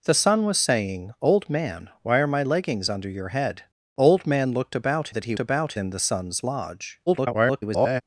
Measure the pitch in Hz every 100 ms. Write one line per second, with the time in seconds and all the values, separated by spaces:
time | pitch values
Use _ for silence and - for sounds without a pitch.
0 | - 151 202 220 208 196 - 120 98 95
1 | 92 - 143 202 - 147 147 85 110 _
2 | 117 123 147 143 135 165 180 110 95 101
3 | 98 95 92 135 131 - - _ _ -
4 | 139 185 156 139 131 123 131 123 131 156
5 | - 110 113 107 120 139 160 107 95 92
6 | - 98 90 85 120 135 82 90 - -
7 | - 180 131 110 120 135 107 107 123 127